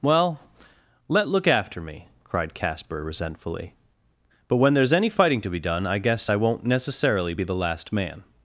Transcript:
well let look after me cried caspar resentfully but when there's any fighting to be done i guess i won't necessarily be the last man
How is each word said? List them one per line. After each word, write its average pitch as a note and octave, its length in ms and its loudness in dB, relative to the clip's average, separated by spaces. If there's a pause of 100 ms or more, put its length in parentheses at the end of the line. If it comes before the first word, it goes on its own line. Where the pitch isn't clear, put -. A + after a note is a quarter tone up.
well D#3+ 380 2 (680)
let D#3 200 0
look F#3 200 0
after A2 320 0
me E2 280 -12 (160)
cried E2 320 -4
caspar D#2+ 480 -6
resentfully E2 720 -8 (720)
but B2+ 80 2
when C3+ 160 4
there's C3+ 220 4
any G#3+ 160 2
fighting D#3 320 2
to F#2+ 80 -4
be F2 100 -2
done E2+ 260 -2
i F#2+ 120 0
guess A2 320 0
i G#2 80 2
won't A2+ 280 0
necessarily B2 680 0
be F2 120 -2
the F2+ 120 -2
last E2+ 380 -4
man E2+ 320 -4 (180)